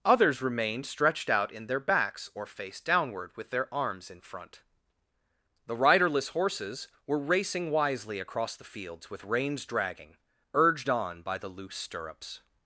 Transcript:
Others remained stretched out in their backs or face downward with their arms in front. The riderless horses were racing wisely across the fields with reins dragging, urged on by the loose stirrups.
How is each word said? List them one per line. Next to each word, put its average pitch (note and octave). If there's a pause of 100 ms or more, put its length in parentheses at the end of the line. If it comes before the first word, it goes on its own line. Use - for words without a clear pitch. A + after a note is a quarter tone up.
Others G3
remained A#2+
stretched -
out G#2
in A2
their C3
backs C#3
or G#2
face -
downward B2+
with A2
their B2+
arms A2+
in F2+
front. - (1040)
The A#2
riderless D3
horses C#3+ (180)
were D3
racing F3
wisely C3
across A2+
the -
fields E2+
with G2
reins B2+
dragging, F2+ (360)
urged D#3
on F#2
by F#2+
the G2+
loose F#2+
stirrups. - (240)